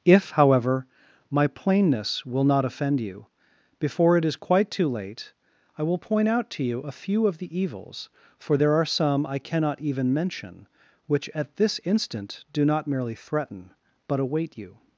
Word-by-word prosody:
If, 190 +2 +8
however, 130 -3 +4 0.4
my 145 +1 +3
plainness 160 - +1
will 130 +1 -1
not 140 -1 +4
offend 140 +2 -1
you, 100 -3 -9 0.5
before 170 +3 +4
it 170 - +1
is 155 -3 0
quite 195 +6 +2
too 180 -5 0
late, 105 -4 -7 0.5
I - - -5
will 170 +4 0
point 215 +3 +1
out 235 +1 0
to 140 - -4
you 120 0 -2
a 140 0 -9
few 205 +7 -1
of 190 -6 0
the 180 0 -8
evils, 190 -1 -6 0.3
for 145 - +1
there 150 +1 +4
are 160 +1 +4
some 145 -2 +1
I 140 -2 -4
cannot 155 -2 -2
even 135 -3 -1
mention, 150 - -5 0.4
which 145 -1 -1
at 150 -1 -6
this 215 0 +2
instant 180 - -3
do 145 -1 +1
not 150 +1 +1
merely 125 -5 -3
threaten, 100 -11 -6 0.3
but 140 - -1
await 155 +3 -3
you." 100 -4 -14
145 Hz, 175 wpm, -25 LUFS, 130-175 Hz, 0.5 s, If